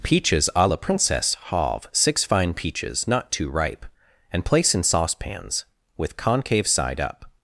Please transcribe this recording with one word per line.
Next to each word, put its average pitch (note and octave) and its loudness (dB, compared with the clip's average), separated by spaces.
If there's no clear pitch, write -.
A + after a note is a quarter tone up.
Peaches A#2+ 2
a F2+ 6
la F2 4
Princesse - 0
Halve D2+ -2
six - 0
fine F2+ 2
peaches, - -6
not A#2+ -2
too D2+ -4
ripe, D#2 -2
and F2 -2
place E3 4
in F#2 0
saucepans - -2
with - -4
concave A2+ 0
side C2+ -2
up. - -6